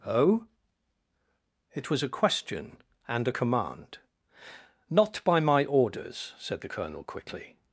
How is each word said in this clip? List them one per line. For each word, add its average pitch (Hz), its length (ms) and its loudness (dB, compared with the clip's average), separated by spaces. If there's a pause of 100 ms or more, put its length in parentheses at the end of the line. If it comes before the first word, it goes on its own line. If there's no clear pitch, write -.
"Oh?" 147 420 4 (1300)
It 139 160 -8
was 143 140 0
a 131 60 -4
question - 680 -2 (300)
and 120 200 0
a 123 60 0
command. 113 680 -2 (880)
"Not 208 340 2
by 170 160 4
my 143 260 4
orders," - 760 0
said - 220 -8
the 95 80 -10
colonel 76 340 -6
quickly. - 560 -12 (140)